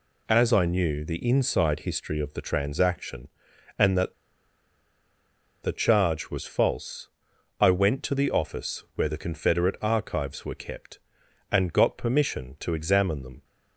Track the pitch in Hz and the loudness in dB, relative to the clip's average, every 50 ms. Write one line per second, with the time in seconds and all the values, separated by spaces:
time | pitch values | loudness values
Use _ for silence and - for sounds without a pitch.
0 | _ _ _ _ _ - 113 113 123 110 117 101 87 85 87 92 90 80 73 73 | _ _ _ _ _ 2 4 4 4 6 4 4 4 4 2 2 2 0 0 -2
1 | 76 80 82 - - 120 127 139 127 - - 104 85 78 76 - - 92 82 - | -4 -4 -4 -2 0 2 2 2 2 2 2 2 2 2 2 0 -4 -6 -6 -6
2 | - - 80 76 73 73 _ 78 - - - 76 71 73 73 78 90 90 85 - | -6 -4 -2 -2 -2 -4 _ -10 -6 -2 -2 -2 -2 -2 0 2 2 2 2 -2
3 | - - - 62 60 - _ _ _ _ _ _ _ - _ - 107 98 95 92 | -10 -12 -12 -14 -16 -18 _ _ _ _ _ _ _ -20 _ 0 2 2 4 2
4 | 92 - _ _ _ _ _ _ _ _ _ _ _ _ _ _ _ _ _ _ | 0 0 _ _ _ _ _ _ _ _ _ _ _ _ _ _ _ _ _ _
5 | _ _ _ _ _ _ _ _ _ _ _ _ - 90 80 - - - 110 104 | _ _ _ _ _ _ _ _ _ _ _ _ -6 -6 -4 0 2 2 4 4
6 | 95 85 82 76 - - 78 69 - - - - 113 92 65 64 - - - - | 4 2 0 -2 -6 -8 -8 -8 -8 -6 0 2 2 2 0 -4 -10 -14 -14 -16
7 | - _ _ _ _ _ _ _ _ _ _ _ 107 95 92 90 98 101 127 127 | -18 _ _ _ _ _ _ _ _ _ _ _ 4 4 4 4 2 2 2 -2
8 | - - 139 131 139 - - 87 78 - - 64 - - - - - _ _ - | -4 -4 -2 0 0 0 0 0 -2 -2 -6 -8 -8 -8 -12 -12 -14 _ _ -4
9 | 80 73 76 76 - 87 78 - - 90 85 87 87 92 - - - 107 113 110 | -2 -2 -2 -4 -4 -6 -6 0 0 0 2 2 2 0 0 0 -2 0 0 -2
10 | - - - 80 71 69 - - - - 69 _ - - 65 - _ - - _ | -2 -2 -4 -4 -4 -4 -8 -8 -8 -8 -8 _ -10 -12 -12 -12 _ -20 -20 _
11 | _ _ _ _ _ _ _ _ _ _ 104 98 92 87 - 104 113 - - - | _ _ _ _ _ _ _ _ _ _ 0 0 0 2 4 2 2 2 2 -4
12 | - 117 123 147 143 - - 78 64 64 67 _ - - 82 80 76 82 95 98 | -4 0 0 0 0 0 -4 -8 -10 -10 -12 _ -4 -4 -4 -4 0 2 2 2
13 | 98 90 78 71 65 64 64 67 _ _ _ _ _ _ _ | 2 0 -2 -4 -6 -10 -14 -16 _ _ _ _ _ _ _